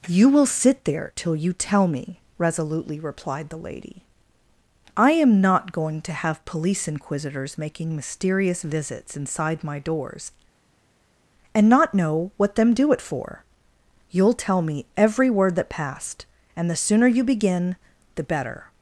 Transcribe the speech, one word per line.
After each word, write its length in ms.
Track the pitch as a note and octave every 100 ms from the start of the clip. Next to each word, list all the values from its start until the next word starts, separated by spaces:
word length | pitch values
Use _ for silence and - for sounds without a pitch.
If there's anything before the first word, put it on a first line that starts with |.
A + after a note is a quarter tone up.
| -
"You 220 | F3 B3+
will 180 | C#4+ C4+
sit 380 | - B3+ C4+
there 260 | - C#3+ -
till 200 | - E3+
you 180 | D#3+ E3+
tell 340 | F3+ - G3+ F#3
me," 300 | C#3 - F3 _ -
resolutely 600 | E3+ E3 D#3 D#3+ - D3+
replied 500 | D#3 - - C#3 D#3
the 80 | D#3+
lady. 460 | - C2+ - - _ _ _ _ _ _ _ _ _ -
"I 140 | B3+
am 280 | E4 C#4+ G3+
not 300 | F#3+ F#3 F3+
going 300 | - D#3 D#3
to 120 | D#3+
have 300 | D#3 D#3+ D#3
police 440 | - D#3+ E3+ G3 -
inquisitors 680 | D3+ - C#3+ D3 C#3 C3+
making 400 | - D#3 - E3
mysterious 680 | D#3+ - - F#3 F#3+ F#3+ F3+
visits 520 | D#3 D#3 D3 A#2 -
inside 480 | D3 C#3 - F3+ D#3+
my 140 | D#3 C#3+
doors, 540 | D3+ D#3+ C3 - - _ _ _ _ _ _ _ _ _ _ _ _
and 140 | A3 G#3+
not 260 | B3+ E4
know 380 | G3 D#3+ D#3+ F#3 -
what 180 | G3+ G#3+
them 160 | A#3
do 180 | A3+ D4
it 80 | A#3+
for. 420 | - C#3 - - _ _ _ _ _ _ _
You'll 220 | F3 G3
tell 280 | A#3+ - F#3
me 240 | D#3+ D3 - -
every 340 | A3 A3 C4
word 260 | G#3 F#3+ F3
that 120 | -
passed, 560 | - C#3+ C3 - - - _ _ E3
and 140 | E3+
the 60 | E3
sooner 300 | - G#3 B3
you 160 | A#3+
begin, 540 | B3 A#3 G3+ F3+ F3+ F3+ _ _ _ -
the 80 |
better." 400 | C#3+ D#3 B2 - - _